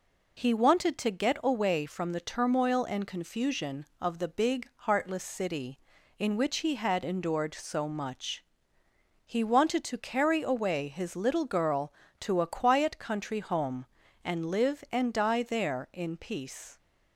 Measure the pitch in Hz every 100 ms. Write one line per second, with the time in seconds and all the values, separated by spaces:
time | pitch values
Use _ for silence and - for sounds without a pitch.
0 | _ _ _ - 247 220 247 349 349 -
1 | 233 185 208 285 254 240 202 165 147 -
2 | 175 170 - - 247 254 254 254 240 208
3 | 196 185 170 226 269 262 147 139 147 _
4 | 180 170 170 - 233 262 - _ - 202
5 | 180 185 - - 185 160 127 139 _ -
6 | _ _ 208 208 285 - 320 247 214 185
7 | 156 185 170 156 156 - - 160 151 151
8 | 135 127 - - _ _ _ _ _ _
9 | _ _ _ 233 220 240 320 339 - 240
10 | - 254 302 320 - 254 202 151 143 139
11 | 175 170 220 330 285 185 160 139 147 -
12 | - _ - 185 170 - 247 269 311 -
13 | - 208 - 214 - 170 139 127 127 _
14 | _ _ - 170 165 196 262 285 - 240
15 | 247 220 214 233 233 226 170 127 - -
16 | 170 165 - 196 131 - - - _ _
17 | _